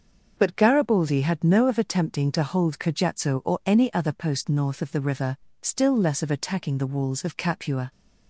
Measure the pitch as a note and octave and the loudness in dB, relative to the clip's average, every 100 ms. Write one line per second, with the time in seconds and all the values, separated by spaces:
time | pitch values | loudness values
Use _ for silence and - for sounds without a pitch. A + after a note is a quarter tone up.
0 | _ _ _ _ F#3+ - G#3+ C#4+ B3 G#3 | _ _ _ _ -2 4 4 4 4 2
1 | D#3 C#3 C#3+ E3+ E3 G3+ B3+ A#3 G#3+ F#3 | 2 2 0 2 4 4 4 0 -2 -2
2 | D#3+ - C#3+ E3 C#3+ F#3 E3+ D3 E3+ D3+ | -2 0 0 0 -2 0 -2 -2 -4 -2
3 | F3 - D3 C3 - F3 - G#3+ B3+ F#3 | -2 -2 -2 -2 -2 -2 2 2 2 0
4 | D3+ - E3 C#3 - C#3+ C#3 C3+ D3+ D3+ | -2 -2 -4 -4 -2 0 -2 -4 -4 -2
5 | C#3 C3+ C3 C3+ - _ - - C4+ B3+ | -2 -2 -4 -6 -14 _ -10 0 2 2
6 | F3 C#3+ D3 C#3+ - F#3+ - C3+ C3+ C#3 | 0 0 -2 -4 -4 -6 -2 -2 -2 -2
7 | C3+ C3 E3+ - F3 - - C3 B2+ _ | -4 -4 -6 -4 -4 -4 -4 -4 -6 _
8 | _ _ | _ _